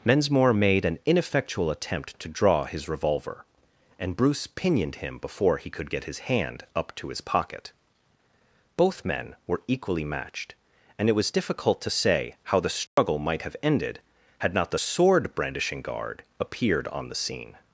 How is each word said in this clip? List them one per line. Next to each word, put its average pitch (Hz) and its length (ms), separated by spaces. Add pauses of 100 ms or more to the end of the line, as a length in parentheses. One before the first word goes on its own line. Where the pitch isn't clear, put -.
Mensmore 135 520
made 98 280
an 82 220
ineffectual 143 640
attempt - 500
to - 80
draw 80 380
his 76 240
revolver, 76 560 (540)
and 90 160
Bruce 139 320
pinioned 110 480
him 65 240
before 82 380
he - 120
could 76 220
get 69 140
his 73 140
hand 78 440 (120)
up - 200
to - 140
his 65 120
pocket. - 500 (1040)
Both 185 280
men 64 300 (100)
were 87 220
equally 92 380
matched, - 500 (420)
and 110 100
it 113 80
was 104 140
difficult - 540
to - 80
say 73 540
how 95 180
the - 80
struggle 95 500
might 80 220
have - 220
ended 98 360 (400)
had 92 140
not 92 160
the 82 100
sword - 560
brandishing 67 480
guard 57 420 (180)
appeared - 480
on - 180
the 123 80
scene. 64 400 (180)